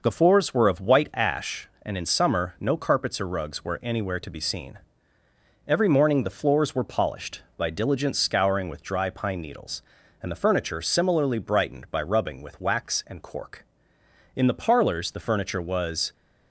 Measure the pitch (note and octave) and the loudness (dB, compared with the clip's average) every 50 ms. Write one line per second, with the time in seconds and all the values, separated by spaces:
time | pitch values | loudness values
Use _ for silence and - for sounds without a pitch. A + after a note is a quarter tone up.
0 | - A#2 - - E3 F3 G3 G3+ F3+ - - B2+ A2+ G2+ F2 E2 F#2 G2+ B2+ C#3+ | 0 -2 2 4 6 6 6 6 2 2 2 4 4 4 2 0 4 6 6 6
1 | D3+ - - - A2+ F#2+ C2+ - - - - - - _ _ _ - G#2+ G2+ F#2 | 6 0 -2 0 0 0 0 -4 -8 -8 -10 -10 -14 _ _ _ -8 -6 -4 -4
2 | E2+ - - - F3+ E3 A2+ F2+ F2+ F2+ - _ - A2+ D3+ E3 - - D3 B2+ | -2 -2 0 2 2 2 2 0 0 -2 -6 _ -2 -2 -2 -2 2 0 0 0
3 | - B2 - - G2+ F2+ F2+ D#2+ D#2 D#2 - - _ - E2+ - - A#2+ A#2 A#2 | 0 -6 -4 -4 -4 -4 -2 -4 -4 -6 -8 -8 _ -6 -6 -4 -4 -4 -2 -2
4 | G2+ F#2 F2+ F2+ - - D2+ D#2 - - - F2+ C#2 C2+ - - - _ _ _ | -2 -2 -4 -4 -4 -8 -10 -6 -6 -6 -6 -6 -8 -12 -16 -20 -20 _ _ _
5 | _ _ _ _ _ _ _ _ _ _ _ _ _ - D3+ F3+ A3 F#3+ D3 C3+ | _ _ _ _ _ _ _ _ _ _ _ _ _ -2 2 2 4 4 6 6
6 | D3 D3+ D3 C#3 G#2+ F#2 - - - D3 C#3+ D3+ D#3 C#3+ - C3 A#2+ - - - | 6 6 4 2 0 -2 -6 0 2 4 4 4 2 0 0 -4 -4 -2 0 0
7 | G2 D#2+ G1+ - - - - - - _ _ - E2+ E2 D#2+ F2 G#2+ C3+ C#3+ B2+ | 0 0 0 -6 -12 -12 -12 -14 -20 _ _ -4 -4 -2 -2 -2 0 0 0 0
8 | C#3+ C#3 - - - - - G2+ F#2+ G2 G2 G2 F#2 F2 C#2+ - _ - F#2+ F#2 | 0 -2 -2 -2 -2 0 2 2 2 2 2 0 -2 -4 -8 -10 _ -4 -2 -2
9 | F#2+ F#2+ - - - G2+ F#2+ F2+ D#2+ D2 C2+ - - - - - _ _ _ _ | -2 -2 -4 -4 -4 -4 -4 -4 -6 -10 -12 -14 -12 -12 -12 -12 _ _ _ _
10 | _ _ _ _ - F#2 E2+ - - G#3+ G3+ C3+ - - F2 E2 E2 - - E3+ | _ _ _ _ -8 -8 -6 0 2 2 2 2 0 -2 -6 -6 -4 -2 0 0
11 | F3+ F#3+ F3 D#3+ D3 C3+ B2 A2+ F2+ - G#2 G2+ F#2 B1+ A#1+ B1+ B1+ - - D#2 | 2 2 2 2 2 0 0 -2 -2 2 2 2 2 0 -4 -14 -12 -4 -4 -4
12 | D2+ E2 G2+ A2 F#2 D#2 C#2 C2 C#2+ C#2+ - - F#2 F#2 G#2 A#2 - - - - | -2 2 0 0 0 0 -8 -10 -14 -14 -14 -4 -2 -2 -2 -2 -2 -6 -8 -8
13 | - - F#2+ E2+ - - - - - - - - _ _ _ _ _ _ _ _ | -6 -8 -14 -14 -14 -10 -12 -12 -12 -12 -18 -20 _ _ _ _ _ _ _ _
14 | _ _ _ _ _ _ _ B2+ B2+ B2+ - - - - A#3+ B3 G3 A2+ F2 E2 | _ _ _ _ _ _ _ 2 2 2 2 0 2 4 4 4 4 2 0 -2
15 | F2 - _ - - - A2 G2+ F#2+ - - F#2 E2+ E2+ F#2 F2+ F2 E2 E2 E2 | -6 -6 _ -8 -2 0 0 0 0 -2 -4 -6 -4 -2 -2 -2 -2 -2 -4 -4
16 | - - _ _ _ _ _ _ _ _ | -6 -6 _ _ _ _ _ _ _ _